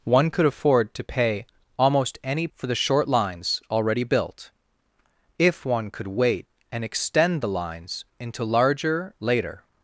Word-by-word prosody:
One 130 +7 +4
could 170 -2 +4
afford 130 -6 +2
to - - -7
pay 115 -4 -1 0.3
almost 135 -1 +3
any 145 +5 -2
for 130 - -9
the 125 - -1
short 140 +4 +2
lines 95 -9 0
already 110 +2 +1
built 120 - -2 0.9
if 170 -4 +3
one 115 -5 -1
could - - -10
wait 120 +6 0 0.2
and 115 -2 -5
extend 160 +8 +1
the 110 - -1
lines 85 -2 -6
into 120 0 -7
larger 145 +10 +1
later. 120 0 -1
125 Hz, 145 wpm, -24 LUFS, 110-140 Hz, 0.9 s, One